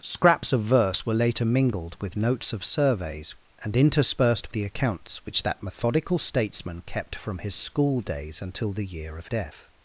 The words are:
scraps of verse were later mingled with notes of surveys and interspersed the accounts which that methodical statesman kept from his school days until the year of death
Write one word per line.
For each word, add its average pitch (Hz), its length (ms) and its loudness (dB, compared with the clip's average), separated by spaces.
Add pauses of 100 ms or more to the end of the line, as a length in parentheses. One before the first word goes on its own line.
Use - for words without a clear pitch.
scraps - 480 4
of 123 100 2
verse 107 440 2
were 113 80 -2
later 117 320 2
mingled 113 560 0
with 95 160 -6
notes 117 360 0
of 101 100 -6
surveys 90 720 0 (280)
and 107 140 -2
interspersed 131 760 4
the 104 120 -2
accounts - 600 -4
which - 180 0
that - 200 -4
methodical 123 540 -2
statesman 92 680 -2
kept - 340 -8
from 95 220 -6
his 101 160 -2
school 143 460 0
days 78 400 -6
until 98 320 -4
the 101 140 -4
year 78 300 -10
of 87 120 -12
death - 460 -6 (140)